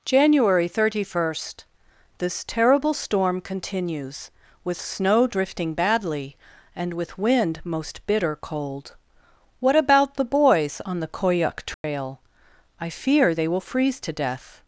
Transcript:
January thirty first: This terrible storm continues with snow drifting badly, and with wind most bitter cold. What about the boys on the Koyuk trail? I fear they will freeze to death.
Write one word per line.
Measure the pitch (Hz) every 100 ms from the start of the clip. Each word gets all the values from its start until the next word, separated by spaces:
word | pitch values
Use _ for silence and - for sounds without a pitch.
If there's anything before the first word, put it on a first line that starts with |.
January | - 262 302 302 220 180 175
thirty | 220 214 214
first: | 196 175 160 156 - - - _ _ _ _ _
This | 175 - -
terrible | 233 233 277 294
storm | 294 - 202 185 180
continues | - 190 - 190 180 156 135 143 - _ _ _
with | 180 180
snow | - - 190 220 247
drifting | 190 190 - 165
badly, | 156 185 226 196 147 139 - - - _
and | - 175
with | 170 170 -
wind | 214 262 180 160
most | 175 165 156 - -
bitter | 214 165
cold. | 151 - 156 143 139 - - _ _ _ _ _ _
What | 254
about | 302 277 277 277 -
the |
boys | 247 285 285 175 147 -
on | 202 180
the | 165
Koyuk | - 185 175 160 -
trail? | - - 151 143 135 135 _ _ _ _ _ _
I | 170
fear | - - 294 208
they | 165 160
will | 180
freeze | - 254 269 254
to | -
death. | 151 135 127 - -